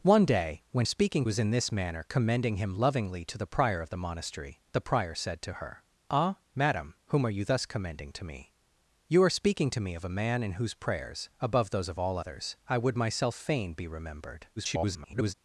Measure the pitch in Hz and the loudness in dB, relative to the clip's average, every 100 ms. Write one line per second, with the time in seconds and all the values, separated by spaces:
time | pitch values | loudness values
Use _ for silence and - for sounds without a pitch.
0 | 180 214 185 104 82 76 _ 127 120 - | 8 8 8 4 2 -6 _ 0 0 2
1 | 202 160 117 104 107 120 - 107 90 82 | 2 4 2 2 2 2 0 -2 -2 -4
2 | - 135 113 120 120 98 101 92 131 135 | -2 2 2 2 0 0 -2 2 2 2
3 | 98 90 82 104 104 - 127 90 80 90 | -4 -6 -8 -8 -4 0 0 0 -4 -6
4 | 87 82 - - 71 - _ 123 - 127 | -6 -6 -8 -10 -12 -14 _ -4 0 0
5 | 87 80 - 85 - 87 76 - _ _ | 0 -6 -6 -8 -8 -10 -12 -14 _ _
6 | _ 143 175 190 _ 127 147 101 76 - | _ 0 0 -2 _ 0 0 0 -6 -16
7 | _ 147 120 101 101 127 - 110 90 76 | _ 2 2 0 0 0 0 -6 -6 -8
8 | 71 - 87 67 - _ _ _ _ _ | -12 -10 -10 -10 -16 _ _ _ _ _
9 | _ 170 185 - 202 202 143 120 95 85 | _ 6 6 4 0 2 0 0 -4 -4
10 | 92 92 113 120 107 90 117 - - 87 | -4 0 0 0 -2 -2 -4 -2 -4 -4
11 | 62 - - _ - 123 107 101 87 85 | -4 -10 -14 _ 0 2 2 -2 -2 -2
12 | 90 92 85 73 - - - 123 127 120 | -2 -2 -6 -10 -12 -12 -4 0 0 0
13 | 113 - 127 - - 143 92 80 85 80 | -2 0 -2 -2 -2 -2 -2 -6 -8 -8
14 | 80 76 65 - - - - 80 101 90 | -10 -10 -12 -14 -12 -8 -4 0 0 -2
15 | - - 107 - | -8 -2 -2 -2